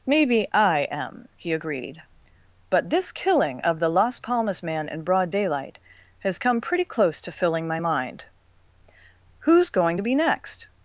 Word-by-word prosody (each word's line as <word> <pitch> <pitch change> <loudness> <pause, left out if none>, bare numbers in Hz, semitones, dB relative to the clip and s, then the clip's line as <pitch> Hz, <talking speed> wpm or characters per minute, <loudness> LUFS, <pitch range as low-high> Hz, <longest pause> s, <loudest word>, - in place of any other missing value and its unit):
"Maybe 260 -7 +3
I 185 -9 +3
am," 245 +12 -8
he 170 -2 -5
agreed. 155 -5 -6 0.7
"But - - +2
this 350 +4 +2
killing 280 - 0
of 165 -1 0
the 165 -1 +1
Las 210 +9 +2
Palmas 225 -6 -2
man 160 -2 -4
in 160 +1 -9
broad 185 0 +1
daylight 165 - -3 0.4
has 190 -2 -1
come 245 -1 +1
pretty 360 +8 -1
close 205 - +1
to 175 - -9
filling 165 -2 -1
my 160 0 -3
mind. 160 -7 -3 1.1
Who's 340 +3 +5
going 170 -2 +1
to 190 - -3
be 240 +5 0
next?" 315 +3 0
185 Hz, 160 wpm, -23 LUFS, 160-245 Hz, 1.1 s, Who's